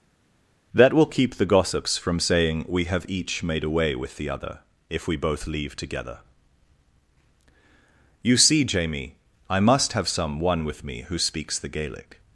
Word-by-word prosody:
That 130 +2 +8
will 155 0 +6
keep 135 -4 0
the - - 0
gossips 95 -3 +2
from 85 -1 -3
saying 80 -2 +2
we 90 0 -1
have 90 -1 -3
each 95 -1 -4
made 80 -3 -3
away 80 0 0
with - - -9
the 75 -1 -7
other 70 - -9 0.3
if - - -6
we - - -2
both - - -4
leave 75 -2 -7
together. - - -9 2.0
You 125 - +4
see, 150 +4 +8
Jamie, 80 - -3 0.3
I 95 - +1
must 135 +7 +4
have 95 - -2
some 80 -6 -2
one 85 -1 0
with 75 -1 -8
me 65 -3 -10
who 85 - -5
speaks 80 -2 -1
the - - -10
Gaelic." 75 -1 -10
85 Hz, 165 wpm, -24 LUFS, 75-95 Hz, 2.0 s, That